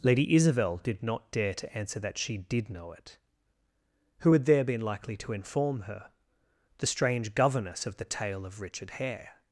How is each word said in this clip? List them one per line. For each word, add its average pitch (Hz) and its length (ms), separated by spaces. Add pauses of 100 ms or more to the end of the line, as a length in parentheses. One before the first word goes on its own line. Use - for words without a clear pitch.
Lady 127 300
Isabel 123 440
did 107 260
not 113 280
dare 101 220
to - 240
answer 107 220
that 101 180
she 113 200
did 107 320
know 87 220
it. - 260 (1000)
Who 165 160
had 143 120
there 143 180
been 120 180
likely 107 360
to - 160
inform 135 480
her, 101 300 (640)
the 135 100
strange 120 480
governess 127 520
of 113 100
the - 80
tale 98 420
of 98 140
Richard 95 320
Hare! 127 460 (140)